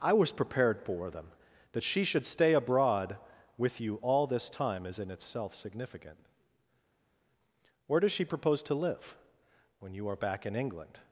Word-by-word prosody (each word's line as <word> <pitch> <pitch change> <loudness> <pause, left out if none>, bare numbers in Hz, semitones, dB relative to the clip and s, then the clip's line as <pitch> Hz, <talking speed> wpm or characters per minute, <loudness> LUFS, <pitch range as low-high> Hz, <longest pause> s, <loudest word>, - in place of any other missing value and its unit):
"I - - +4
was 195 -8 +6
prepared 120 -6 +2
for 90 +1 -5
them. 80 0 -13 0.4
That 115 - -3
she 195 - +2
should 155 -8 +2
stay 160 -2 +5
abroad 125 -8 +3 0.4
with 120 -1 -1
you 110 -2 -3
all 135 +5 +3
this 120 -3 -1
time 105 -10 -3
is 90 +2 -8
in 100 -3 -7
itself 95 - -7
significant. 100 -8 -11 1.6
Where 150 +4 +4
does 205 +3 +4
she 185 - +1
propose 150 -2 +1
to 150 0 -1
live 170 +4 -3 0.6
when 95 -1 -14
you 105 +1 -7
are 100 - -4
back 100 0 -3
in 105 - -5
England?" 120 - -6
120 Hz, 165 wpm, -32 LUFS, 95-145 Hz, 1.6 s, was